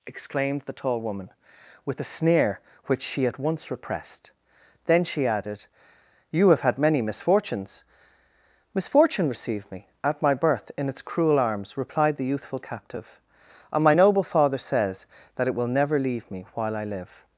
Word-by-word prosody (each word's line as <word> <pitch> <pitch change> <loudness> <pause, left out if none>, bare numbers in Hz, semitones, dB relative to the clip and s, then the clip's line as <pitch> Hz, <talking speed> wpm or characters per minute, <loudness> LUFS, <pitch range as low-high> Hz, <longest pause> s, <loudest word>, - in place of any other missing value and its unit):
exclaimed 140 0 -3
the 140 - -10
tall 125 -3 -3
woman, 100 -4 -7 0.6
with - - -5
a - - -3
sneer 165 - +3 0.3
which - - 0
she 135 - +1
at 125 - -2
once 155 +3 -3
repressed. - - -7 0.5
Then 170 +1 +5
she 150 -6 -1
added:" 105 -2 -4 0.6
You 185 +5 +5
have 165 - +6
had 130 -3 +1
many 150 -1 +3
misfortunes!"" 110 - -1 0.9
Misfortune 210 - +4
received 110 -5 -5
me, 95 -1 -13 0.2
at 145 +1 -1
my 145 -2 +4
birth, 140 -4 0
in 140 - -2
its 135 - -5
cruel 160 -4 +2
arms;" 110 -5 -1
replied 150 +3 +1
the 130 - -4
youthful 135 0 -4
captive;" - - -12 0.5
and 155 - +2
my 155 -1 +8
noble 195 +5 +6
father 145 -6 +2
says 100 -5 -2 0.3
that 125 - -1
it 130 - 0
will 120 0 -1
never 140 +4 +2
leave 125 -4 -3
me 95 -2 -10
while 110 -1 -3
I 105 0 -5
live." 100 -4 -10
135 Hz, 165 wpm, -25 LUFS, 110-155 Hz, 0.9 s, my